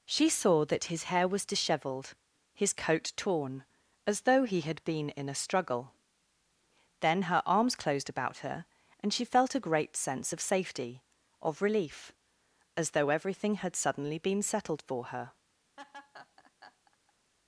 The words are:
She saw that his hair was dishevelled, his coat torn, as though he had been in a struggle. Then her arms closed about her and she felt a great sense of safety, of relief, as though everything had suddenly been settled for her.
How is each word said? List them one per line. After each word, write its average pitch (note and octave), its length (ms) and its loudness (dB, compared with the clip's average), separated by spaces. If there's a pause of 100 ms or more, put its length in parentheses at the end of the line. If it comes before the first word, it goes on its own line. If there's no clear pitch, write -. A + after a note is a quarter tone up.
She - 240 4
saw E3 360 4
that - 200 -2
his E3 180 -6
hair F3+ 240 2
was F3+ 180 -2
dishevelled, C#3 680 -2 (380)
his - 200 0
coat - 420 0
torn, C#3 500 -2 (400)
as G#3 160 0
though C4 220 6
he G3 180 0
had D3+ 220 -6
been D#3 280 -2
in C#3 180 -6
a C#3 60 -8
struggle. C3+ 580 -2 (1040)
Then F3 240 2
her E3+ 220 2
arms A3+ 300 4
closed C#3+ 340 -2
about - 280 -6
her C#3 280 -8 (360)
and G#3 120 -2
she - 120 -2
felt B3+ 300 4
a C4+ 40 0
great D#3+ 360 0
sense - 380 -4
of D#3+ 80 -8
safety, C3 640 -2 (360)
of D#3 220 -2
relief, G#3 500 -2 (640)
as E3 160 -2
though D3 180 2
everything F#3+ 460 0
had F3+ 200 -6
suddenly D3 420 -2
been G3 240 0
settled G3 440 -2
for B2 200 -4
her. B2 260 -10 (2250)